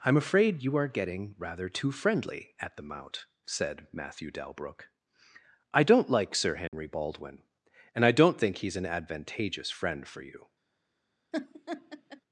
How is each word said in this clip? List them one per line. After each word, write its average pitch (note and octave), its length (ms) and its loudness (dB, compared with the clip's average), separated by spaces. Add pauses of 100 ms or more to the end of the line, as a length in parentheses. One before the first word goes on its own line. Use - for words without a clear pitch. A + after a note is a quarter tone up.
"I'm C3+ 140 6
afraid F#3 460 4
you C3+ 140 0
are C#3+ 100 2
getting G2 500 -4
rather F2 320 -6
too C#3 220 -2
friendly C#3+ 680 -2
at - 160 -8
the - 60 -16
Mount," D2 460 -12 (160)
said D2+ 480 -4
Matthew D2 400 -10
Dalbrook. C#2+ 560 -10 (880)
"I D3 100 6
don't A#3 260 8
like G#2+ 260 2
Sir E2 200 0
Henry D#2 320 -8
Baldwin, D2+ 540 -8 (520)
and A#2+ 120 4
I A#2+ 60 8
don't D#3 260 6
think G2+ 220 0
he's F#2+ 180 -4
an F#2 80 -2
advantageous E2+ 840 -6
friend D2+ 380 -4
for - 160 -14
you." C#2 280 -18 (1800)